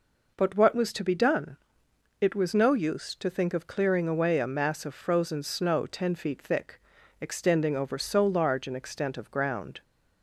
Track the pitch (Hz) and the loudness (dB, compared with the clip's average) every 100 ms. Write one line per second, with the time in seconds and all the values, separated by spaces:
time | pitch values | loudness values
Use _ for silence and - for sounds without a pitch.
0 | _ _ _ - 190 190 208 240 226 - | _ _ _ -2 0 6 4 4 -2 -2
1 | 180 180 247 302 143 139 _ _ _ _ | -2 2 2 2 -2 -16 _ _ _ _
2 | _ _ 196 202 180 208 233 277 156 - | _ _ 0 2 0 4 4 4 0 -4
3 | - - 185 185 175 175 - - 196 180 | -10 -6 -4 -2 -2 -2 -4 0 2 2
4 | 165 160 165 160 123 139 147 151 151 - | 0 0 2 2 0 0 -2 -2 -10 -8
5 | - 175 165 151 143 - 175 156 - - | 0 0 0 -4 -6 -2 0 0 -2 -4
6 | 180 175 156 131 - 160 - - _ _ | -2 -2 -4 -6 -4 -4 -4 -20 _ _
7 | - _ 156 - 185 170 151 139 139 135 | -20 _ -12 -2 2 2 2 -2 -4 -6
8 | - 202 202 180 160 131 135 127 - - | 0 2 2 2 0 0 -4 -8 -10 -6
9 | 139 - 104 139 139 113 73 - _ _ | -6 -6 -8 -4 -2 -4 -8 -16 _ _
10 | _ _ | _ _